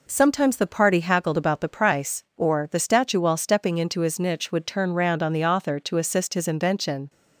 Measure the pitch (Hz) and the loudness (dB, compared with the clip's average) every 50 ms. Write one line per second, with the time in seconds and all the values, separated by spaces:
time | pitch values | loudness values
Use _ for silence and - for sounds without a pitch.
0 | _ - - - 277 285 269 - 285 269 240 - 202 - - - 208 202 185 170 | _ -10 2 4 4 4 4 4 2 2 2 0 -2 -4 2 4 4 4 4 2
1 | 165 180 185 180 - 170 151 160 151 160 151 - - - - - 220 208 156 143 | 2 2 0 2 2 0 -2 0 0 0 0 0 -4 -6 -2 0 0 0 0 0
2 | 139 - - - _ _ _ - 170 160 156 147 147 151 - 170 - - 226 240 | -2 -6 -8 -8 _ _ _ -2 0 2 2 0 -2 -2 -4 -4 0 2 2 2
3 | 262 - - 185 170 170 160 165 - - 208 208 - 190 170 170 165 170 - 180 | 2 2 0 0 2 2 0 0 0 0 0 0 2 -2 -2 0 -2 -2 -2 -2
4 | 165 160 160 - 180 180 165 156 - - - 165 160 - - 196 190 180 175 175 | -2 -2 -2 -2 -2 -2 -2 -4 -6 -4 -4 -4 -4 -4 -4 -2 -2 0 0 0
5 | 175 175 170 156 165 156 160 156 160 165 180 190 - - 143 143 _ - 175 165 | 0 0 0 0 0 -2 0 0 2 2 0 0 0 -4 -4 -4 _ -2 -2 -2
6 | 165 - - 185 185 - - 185 165 175 160 156 170 180 190 196 - 170 143 135 | -2 0 -2 -2 -2 -2 -4 -4 -2 -2 -2 0 0 0 0 -2 -2 -6 -6 -6
7 | 139 143 _ _ _ _ _ _ | -8 -12 _ _ _ _ _ _